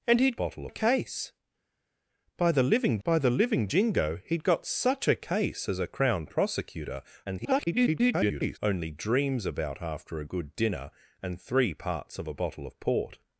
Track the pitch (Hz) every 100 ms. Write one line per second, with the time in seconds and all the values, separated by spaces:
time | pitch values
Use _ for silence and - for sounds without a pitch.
0 | - 240 262 240 85 - 69 - 220 131
1 | 117 - - _ _ _ _ _ _ _
2 | _ _ _ - 175 143 123 240 240 110
3 | 165 165 131 123 240 185 98 156 226 131
4 | 78 85 - 165 - 165 - - 247 277
5 | - 120 - 196 143 - - 92 90 -
6 | 135 92 80 - 202 - - - 67 67
7 | - - - 95 - 277 - 214 247 156
8 | 247 214 202 - - - 107 95 82 76
9 | 104 127 139 131 92 78 76 - 85 76
10 | - 80 76 92 76 - 110 78 69 _
11 | _ _ 95 87 - 127 120 78 92 82
12 | - - 78 76 87 - 69 _ - 123
13 | - - _